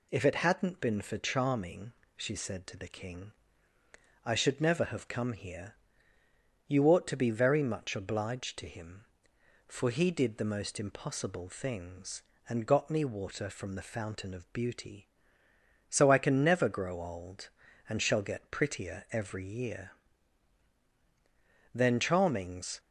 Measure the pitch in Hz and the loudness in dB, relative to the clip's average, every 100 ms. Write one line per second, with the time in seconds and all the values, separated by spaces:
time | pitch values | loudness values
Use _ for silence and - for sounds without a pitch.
0 | _ 139 131 - 165 185 185 180 123 104 | _ 2 2 4 0 2 -2 -2 -2 -2
1 | - 107 - 135 127 123 87 85 107 _ | -4 -6 -2 0 0 0 -4 -10 -14 _
2 | _ - - 101 - 95 92 98 90 - | _ -12 -8 -8 -6 -8 -10 -14 -14 -12
3 | 95 87 101 _ _ _ _ _ _ - | -12 -12 -16 _ _ _ _ _ _ -20
4 | _ _ 120 110 147 127 160 170 - 104 | _ _ -2 2 2 4 2 2 0 -2
5 | - 127 123 101 95 85 95 _ _ _ | -6 -4 -4 -4 -10 -12 -14 _ _ _
6 | _ _ _ _ _ _ _ 143 147 180 | _ _ _ _ _ _ _ 6 8 6
7 | - 135 123 107 127 151 135 101 - 110 | 4 0 0 4 4 4 2 -2 -4 -6
8 | 95 107 107 127 - - - 95 85 95 | -2 -2 -2 -6 -8 -10 -12 -12 -16 -18
9 | - _ _ _ _ _ _ - 127 117 | -20 _ _ _ _ _ _ -2 -2 2
10 | 180 165 123 107 107 104 98 - 101 - | 2 4 0 2 -2 -2 -4 -6 -8 -6
11 | 147 - 107 95 90 - 135 107 87 90 | -8 -6 -6 -6 -10 -6 -6 -6 -10 -14
12 | 95 - _ _ - 117 110 143 - 156 | -12 -14 _ _ -4 -4 4 4 4 -2
13 | 143 104 95 - 101 - 101 95 - 117 | 0 -2 -8 -6 -8 -6 -6 -6 -8 -8
14 | 107 101 98 92 - 120 120 113 101 101 | -6 -8 -10 -10 -8 -4 -4 -4 -14 -16
15 | _ _ _ _ _ _ _ _ _ - | _ _ _ _ _ _ _ _ _ 6
16 | 143 135 151 135 151 180 117 101 92 87 | 8 8 6 4 4 4 2 0 -6 -6
17 | 87 85 87 98 - _ - - - 110 | -8 -10 -12 -16 -20 _ -20 -20 -6 -2
18 | - 113 101 95 _ - 147 - 90 90 | 2 2 0 -8 _ -2 -2 -2 -10 -10
19 | - 113 98 95 95 113 123 95 92 - | -6 -6 -4 -8 -8 -6 -6 -8 -14 -20
20 | _ _ _ _ _ _ _ _ _ _ | _ _ _ _ _ _ _ _ _ _
21 | _ _ _ _ _ _ _ 120 123 120 | _ _ _ _ _ _ _ 4 4 6
22 | - 175 190 110 90 90 - - _ | 4 6 6 2 -4 -10 -10 -12 _